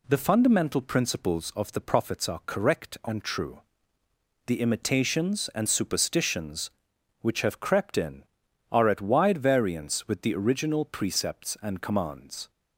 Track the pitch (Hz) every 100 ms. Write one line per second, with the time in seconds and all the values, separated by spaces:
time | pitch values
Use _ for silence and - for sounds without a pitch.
0 | - 135 - 214 254 208 156 143 - 131
1 | 120 - 95 85 - - 104 - - 123
2 | - - - 85 - - 113 165 - -
3 | - 110 - - 73 - _ _ _ _
4 | _ _ _ _ - 120 117 107 - 131
5 | 127 160 175 208 - 107 107 - 110 90
6 | - 170 - 90 78 76 - _ _ _
7 | _ _ 117 - 110 - - 202 - -
8 | 80 69 _ _ _ _ _ 117 110 98
9 | 101 135 196 175 131 135 104 82 73 -
10 | - 104 117 87 104 135 156 151 151 -
11 | 101 - 85 - - - 107 92 - 104
12 | 82 69 67 - - _ _